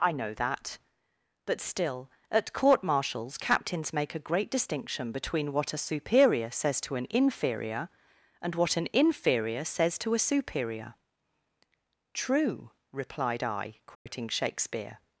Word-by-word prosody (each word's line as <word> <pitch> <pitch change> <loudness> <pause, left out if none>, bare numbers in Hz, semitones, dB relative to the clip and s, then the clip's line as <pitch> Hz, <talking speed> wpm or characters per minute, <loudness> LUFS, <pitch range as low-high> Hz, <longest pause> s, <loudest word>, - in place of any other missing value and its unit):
"I 180 - +5
know 110 -9 -4
that; - - -3 0.7
but - - -1
still, 135 -7 -3 0.2
at 220 -1 +2
court 270 -5 +6
martials 140 -4 -1
captains 160 0 0
make 150 +1 -2
a 160 - -7
great 180 +6 0
distinction 145 - -2
between 145 +3 -2
what 150 +1 0
a - - -4
superior 155 - +4
says 140 +2 0
to 140 - -4
an 125 0 -3
inferior, 165 - 0 0.5
and 175 0 -4
what 170 -1 +3
an 170 - 0
inferior 140 - +3
says 165 +1 +1
to 230 0 0
a - - 0
superior." 120 - -1 1.2
"True," 265 - 0 0.2
replied 125 -3 -3
I, 110 -2 -4
quoting 120 0 -10
Shakespeare - - -2
150 Hz, 135 wpm, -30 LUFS, 120-190 Hz, 1.2 s, court